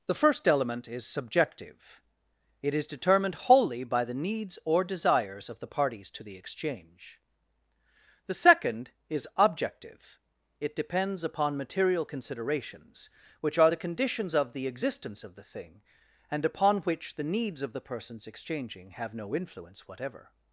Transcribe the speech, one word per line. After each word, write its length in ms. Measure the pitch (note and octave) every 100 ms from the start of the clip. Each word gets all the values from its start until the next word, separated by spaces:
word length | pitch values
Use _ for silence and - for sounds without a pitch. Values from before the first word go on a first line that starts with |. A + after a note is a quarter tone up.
| -
The 80 |
first 320 | F3 D4+ C4+ F#3
element 400 | C#3+ B2 A#2+ B2
is 180 | B2
subjective; 960 | - - A#2+ - D#3 - E2+ - - - _ _ _ _ _ _
it 100 | C#3+
is 140 | D3 C#3+
determined 480 | C#3 F3+ G3 G3
wholly 480 | - - C4+ F#3+ A#2+
by 200 | B2+ B2
the 120 | A#2+
needs 420 | B2 F3 A3 G3+ -
or 180 | - E3
desires 640 | F#3 F#3 F#3 C#3 G2+ G2 -
of 120 | A2+
the 80 | A#2
parties 420 | - C#3 A2 F#2+
to 120 | -
the 140 | G#2 F#2
exchange. 840 | - - D#3 A2+ E2 F2 - - _ _ _ _ _ _ _ _ _ _
The 80 | -
second 560 | F#3 F4 E4 C3 A2 B2+ _ _
is 180 | D3+ - -
objective; 800 | G3+ D#3+ A2+ _ - - - - _ _ _ _
it 160 | D3
depends 480 | - D3+ F3+ G3 F#3+
upon 320 | D#3+ - D3
material 480 | C#3+ C3+ F#3+ F#3 F3+
considerations, 1080 | D3+ C#3 - A#2 A#2 D3 - E2+ D2+ - - _ - _
which 180 | D#3 D#3+
are 100 | D#3+
the 160 | E3
conditions 520 | E3+ E3 C4 - F#3+
of 180 | D3+ B2+
the 140 | C3 C3
existence 580 | B2+ C4 - A#2 G2+
of 100 | G2+
the 80 | F#2+
thing, 380 | - A2 E2 F#2 _ _ _ _ _
and 140 | D3+
upon 320 | D#3 - G3 G#3
which 340 | F3 D#3+ - -
the 80 |
needs 360 | D3 G#3 A3+ D3
of 120 | C3+
the 80 | B2
persons 440 | - A#2+ - A2+
exchanging 680 | - - - D#3 A#2+ F#2+ F#2
have 220 | A2 A2+
no 220 | A2+ G#2
influence 540 | D3+ F3+ - E2+ G2 -
whatever." 420 | F#2+ C3 G#2 - _ _